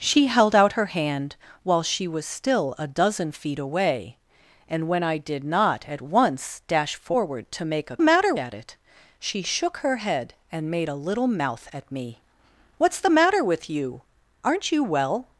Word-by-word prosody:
She 295 -2 +6
held 230 -4 +5
out 200 0 +8
her 220 -2 0
hand, 145 -5 -3 0.3
while 175 -2 +2
she 180 +3 -1
was 160 -2 -5
still 235 - -1
a 155 - -5
dozen 175 +3 0
feet 150 0 -7
away, 140 - -2 0.5
and 160 0 -3
when 175 0 0
I 160 -2 -1
did 145 -2 -7
not 180 +6 +1
at 145 0 -9
once 150 - +1
dash 155 -3 +1
forward 175 - -3
to 170 - -6
make 155 -2 -4
a - - -11
matter 345 +5 +6
at - - -5
it, - - -16 0.4
she 200 -3 -4
shook 345 - -1
her 265 -2 +2
head 210 -4 -3 0.2
and 160 -1 -6
made 170 -2 -2
a 145 - -5
little 200 - -2
mouth 140 - -2
at 140 -1 -14
me. 125 -3 -10 0.6
'What's 355 +3 +3
the 390 - +2
matter 345 +4 +6
with 165 -1 -1
you? 140 -5 -5 0.4
Aren't 370 0 0
you 305 -3 +2
well? 200 - -1
170 Hz, 185 wpm, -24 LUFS, 145-230 Hz, 0.6 s, out